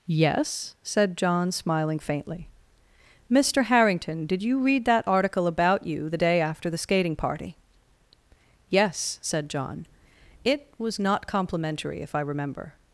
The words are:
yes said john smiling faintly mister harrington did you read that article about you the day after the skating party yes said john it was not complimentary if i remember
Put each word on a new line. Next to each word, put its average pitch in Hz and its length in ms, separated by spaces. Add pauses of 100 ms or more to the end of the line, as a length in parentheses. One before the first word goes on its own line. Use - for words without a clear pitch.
yes 160 760
said 202 360
john 175 340
smiling 156 480
faintly 156 480 (800)
mister 269 340
harrington 202 640
did 185 180
you 247 160
read 262 260
that 233 220
article 190 400
about 175 380
you 156 240
the 165 100
day 170 240
after 160 300
the 165 80
skating 175 380
party 151 420 (1120)
yes 190 540
said 147 260
john 147 380 (580)
it 285 220 (100)
was 226 220
not 196 280
complimentary 156 760
if - 120
i 151 60
remember 143 560 (180)